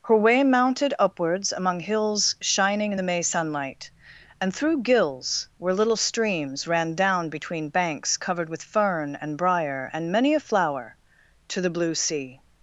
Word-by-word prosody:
Her 225 -2 +6
way 230 +5 +6
mounted 260 +2 +3
upwards 185 0 +1
among 185 -1 -2
hills 210 +2 +2
shining 205 +1 +2
in 195 - -3
the 190 - -3
May 175 -1 -1
sunlight, 155 -6 -3 0.5
and 190 0 -2
through 300 -2 0
gills 140 - +1
where 185 +2 -1
little 220 +2 +2
streams 165 - -1
ran 165 -1 0
down 185 -4 +1
between 155 0 -7
banks 165 -1 0
covered 175 -3 -4
with 160 -1 -9
fern 165 -9 -1
and 150 0 -7
briar 155 -7 -1
and 165 +3 -5
many 270 +8 +3
a - - +3
flower, 150 - -1 0.5
to 190 - -4
the 180 - 0
blue 170 -2 -2
sea. 135 -5 -2
180 Hz, 160 wpm, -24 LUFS, 155-210 Hz, 0.5 s, Her